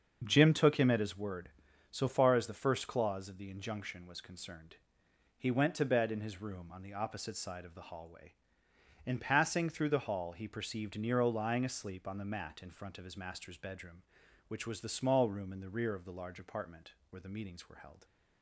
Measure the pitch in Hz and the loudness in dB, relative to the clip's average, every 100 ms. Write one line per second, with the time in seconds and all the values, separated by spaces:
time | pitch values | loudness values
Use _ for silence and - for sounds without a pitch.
0 | _ _ 107 143 156 151 151 147 127 117 | _ _ 4 10 10 10 6 8 6 6
1 | 104 98 104 90 90 - _ _ _ - | 2 -4 -6 -6 -12 -20 _ _ _ -2
2 | 131 - 131 123 110 104 139 123 - 127 | 0 6 8 8 2 0 2 2 0 0
3 | 110 95 95 92 98 95 101 107 - 92 | 0 -2 -8 -10 -10 -8 -6 -6 -8 -12
4 | 90 87 - 90 - 82 80 - _ _ | -14 -14 -14 -14 -12 -14 -16 -20 _ _
5 | _ _ _ _ 127 123 143 - 135 123 | _ _ _ _ 0 4 2 2 4 4
6 | 113 107 107 92 107 92 85 92 95 101 | 4 -2 -4 -6 -8 -8 -10 -12 -10 -6
7 | 110 104 - 98 - 90 87 85 - 82 | -4 -4 -8 -6 -6 -8 -12 -16 -14 -14
8 | 82 85 - _ _ _ _ _ _ - | -14 -18 -20 _ _ _ _ _ _ -12
9 | - 123 - 139 160 175 165 - 151 147 | -4 -4 4 4 4 2 -2 0 2 2
10 | - 98 85 85 107 110 - 113 107 104 | 2 -2 -2 -6 -8 -6 -6 -6 -4 -4
11 | 110 123 120 113 110 120 127 - 104 92 | 0 4 4 2 0 0 -2 -4 -6 -8
12 | 98 98 101 104 80 - 90 - 101 90 | -8 -6 -4 -6 -6 -10 -16 -12 -12 -12
13 | 90 98 90 90 - 87 98 92 87 85 | -12 -10 -10 -10 -12 -12 -10 -10 -14 -18
14 | _ _ _ _ _ 110 113 107 110 - | _ _ _ _ _ -8 -6 -6 -6 -2
15 | 131 135 117 101 95 95 95 107 117 98 | 4 4 4 0 -6 -8 -6 -2 -2 -2
16 | 90 90 90 90 90 110 85 82 80 _ | -8 -10 -10 -12 -8 -8 -8 -12 -20 _
17 | _ 92 90 104 98 85 - - 71 80 | _ -14 -10 -8 -10 -12 -18 -18 -18 -20
18 | - _ _ _ | -20 _ _ _